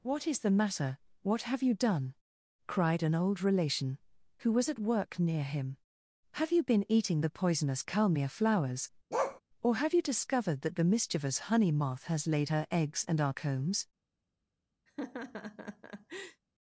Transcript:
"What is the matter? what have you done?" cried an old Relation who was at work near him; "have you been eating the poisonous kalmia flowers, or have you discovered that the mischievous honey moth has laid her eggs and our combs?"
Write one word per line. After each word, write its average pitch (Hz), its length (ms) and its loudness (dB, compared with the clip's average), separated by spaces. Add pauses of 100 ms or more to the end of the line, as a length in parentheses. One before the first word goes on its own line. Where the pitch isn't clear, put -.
"What 277 220 -2
is 294 140 0
the 214 100 0
matter? 196 480 2 (240)
what 214 220 -2
have 240 180 -4
you 254 140 2
done?" 156 400 0 (500)
cried 165 360 2
an 160 120 2
old 180 280 0
Relation 156 560 0 (400)
who 233 140 0
was 247 180 2
at 269 100 -6
work 214 400 -2
near 160 240 0
him; 135 320 -4 (560)
"have 311 200 -2
you 339 120 4
been 208 240 2
eating 208 320 2
the 156 80 2
poisonous 151 540 0
kalmia 170 480 2
flowers, 165 640 0 (680)
or 233 140 2
have 302 180 0
you 349 80 4
discovered 220 600 -2
that 165 120 -2
the 170 100 0
mischievous 165 540 0
honey 214 320 2
moth 143 360 -2
has 160 200 -2
laid 147 240 0
her 156 240 0
eggs 156 380 -2
and 160 120 2
our 139 120 0
combs?" 139 560 -4 (2750)